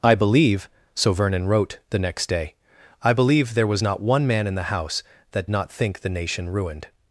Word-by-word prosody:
"I 115 -1 +8
believe," 105 - +4 0.3
so - - +3
Vernon 95 -2 0
wrote 105 -1 +1
the 110 - 0
next 90 -1 -2
day, 80 -4 -3 0.5
"I 115 - +5
believe 130 0 +3
there 115 -1 +3
was 105 +1 0
not 100 -2 -1
one 135 +6 +2
man 110 -4 +1
in 95 - -4
the 95 - -3
House - - -3 0.3
that - - -4
not 100 -2 -2
think 105 -6 -3
the - - -4
nation 85 0 -4
ruined." 90 -6 -5
100 Hz, 205 wpm, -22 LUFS, 95-115 Hz, 0.5 s, I